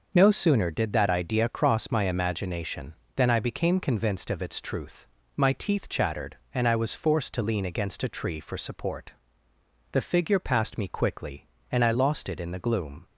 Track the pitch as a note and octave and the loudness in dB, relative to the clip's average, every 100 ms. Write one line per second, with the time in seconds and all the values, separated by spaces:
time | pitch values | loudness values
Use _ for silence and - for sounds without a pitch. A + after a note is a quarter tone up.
0 | _ F3 G3+ G3+ E3 B2+ F2 D#2+ A2 A2 | _ 6 6 6 4 4 2 0 0 2
1 | G2+ F2+ E2 A2 A#2 - C#3+ A2 - A2+ | 4 2 2 0 0 2 2 2 2 0
2 | G2 F2+ F2+ F2 F#2 E2+ E2 - C#2 - | 2 2 0 -2 -4 -4 -4 -8 -10 -14
3 | _ - B2 A#2 A#2 - E3+ F#3 - A2 | _ 0 2 2 0 0 0 2 0 0
4 | G#2+ F#2+ - F2+ F2+ - - F2 D2 - | 0 -2 -4 -4 -4 -6 -6 -6 -8 -16
5 | - _ _ - C3+ C3+ - G3+ - - | -20 _ _ 0 0 0 -2 -2 -2 -2
6 | F#2 D#2 C#2 - _ B2+ A#2+ A#2 A2+ - | -2 -2 -8 -12 _ 0 2 2 0 0
7 | D#3 D#3 - - G#2+ A2 F#2 F2 G2+ - | 0 0 0 -2 0 0 -2 -2 -4 -2
8 | - - G2+ D#2 - F#2+ - - - - | -4 -4 -4 -6 -6 -6 -6 -4 -6 -6
9 | - _ _ _ _ _ _ _ _ C#3 | -12 _ _ _ _ _ _ _ _ -4
10 | - F3 E3 G3 - A#2+ A2 - G2 - | 0 -2 2 0 2 0 0 -4 -6 0
11 | A2 - D2+ C#2 _ _ _ B2 A#2 A#2 | -2 -2 -10 -12 _ _ _ 0 2 2
12 | C3+ D3+ - E2 E2+ F2+ A#2 A2 D2+ D2 | 0 0 -4 -6 -6 -4 0 0 -2 -12
13 | - | -16